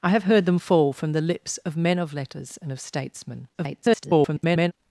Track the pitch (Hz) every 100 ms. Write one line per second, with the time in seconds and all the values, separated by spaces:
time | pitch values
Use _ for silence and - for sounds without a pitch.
0 | 180 214 190 220 180 175 - 175 143 131
1 | 156 156 160 175 - - 175 156 170 180
2 | 160 143 135 - 135 - 151 135 - 147
3 | 135 - - 120 127 - 151 143 - 220
4 | 143 165 143 151 165 170 170 - _